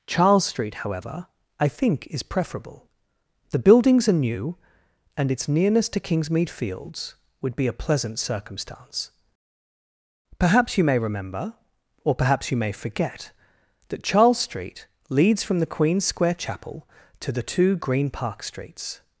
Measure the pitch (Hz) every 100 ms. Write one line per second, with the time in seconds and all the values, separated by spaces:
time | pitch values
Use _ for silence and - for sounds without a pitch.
0 | - - 185 202 - - 107 - 104 92
1 | 104 170 175 _ _ _ 147 - 254 147
2 | - 139 - 190 170 113 - - _ _
3 | _ _ _ _ _ 135 185 240 262 254
4 | 226 170 123 95 127 175 _ _ _ _
5 | _ - 139 131 - 151 196 226 - -
6 | - 160 151 165 170 - 107 92 - -
7 | - - _ _ 131 123 127 - - 147
8 | 110 113 - 107 - 95 - - - -
9 | - _ _ _ _ _ _ _ _ _
10 | _ _ _ - 175 214 240 - 156 127
11 | 110 104 95 92 190 - _ _ _ _
12 | 160 127 131 156 - 123 110 - 117 -
13 | 165 - - _ _ _ _ _ _ -
14 | - 196 233 240 - - 92 - - _
15 | _ 131 190 220 - 185 160 - 156 185
16 | - - 170 175 - 98 - 151 _ -
17 | _ _ - 120 - - 185 185 - 131
18 | 143 - 117 - - - - - - -
19 | _ _